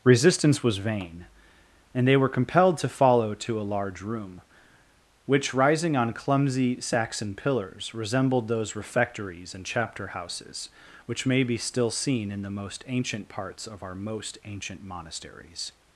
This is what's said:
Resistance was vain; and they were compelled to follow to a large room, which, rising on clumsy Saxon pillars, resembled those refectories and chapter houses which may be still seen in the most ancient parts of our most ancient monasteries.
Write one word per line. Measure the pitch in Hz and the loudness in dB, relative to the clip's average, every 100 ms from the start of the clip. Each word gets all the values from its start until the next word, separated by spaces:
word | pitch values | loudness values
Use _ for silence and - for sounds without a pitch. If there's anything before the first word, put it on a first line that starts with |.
Resistance | 127 123 160 175 151 139 | 10 10 8 6 4 4
was | 120 98 | 2 0
vain; | 104 107 90 85 87 - _ _ _ _ _ | -2 -4 -6 -12 -18 -20 _ _ _ _ _
and | 127 127 | 2 4
they | 135 | 6
were | 131 | 4
compelled | - 120 165 185 160 | 2 2 4 4 4
to | 131 | -4
follow | - 131 123 107 | 4 6 6 2
to | 104 - 110 | -4 -6 -4
a | 101 | -2
large | 101 98 92 | -4 -4 -6
room, | 101 113 98 90 _ - _ _ _ _ _ _ - | -8 -8 -10 -16 _ -20 _ _ _ _ _ _ 0
which, | 139 - | 2 2
rising | 127 135 156 165 | 2 4 4 2
on | 139 117 | 2 0
clumsy | 113 - 139 143 131 123 123 | -2 0 2 2 2 0 -2
Saxon | - 120 110 - 104 | -2 -2 -2 -6 -8
pillars, | 95 143 127 92 101 - | -4 -2 -2 -4 -10 -12
resembled | 113 107 127 131 127 110 | -8 -2 2 2 2 0
those | 113 107 | -2 -2
refectories | 107 98 - 120 - 101 87 90 | -8 -2 0 0 -2 -10 -10 -14
and | 95 | -12
chapter | 90 120 113 - 95 | -4 -2 -2 -6 -10
houses | 95 87 - - - - - - - | -10 -10 -12 -12 -14 -14 -18 -20 -18
which | - 117 135 | -8 -4 2
may | 127 | 2
be | 123 117 | 2 -2
still | - - 117 | -2 -2 0
seen | - - 127 101 | -2 -2 -2 -4
in | 101 | -6
the | 98 | -6
most | 101 98 - - | -8 -10 -12 -6
ancient | 127 123 110 98 | -4 -4 -6 -10
parts | - 95 90 - | -10 -10 -12 -14
of | 104 | -12
our | 95 | -12
most | 92 104 110 - - | -8 -8 -8 -10 -14
ancient | 107 101 - 95 | -14 -12 -12 -12
monasteries. | 98 90 82 - 73 - - 87 - _ _ | -12 -12 -12 -14 -14 -18 -18 -12 -12 _ _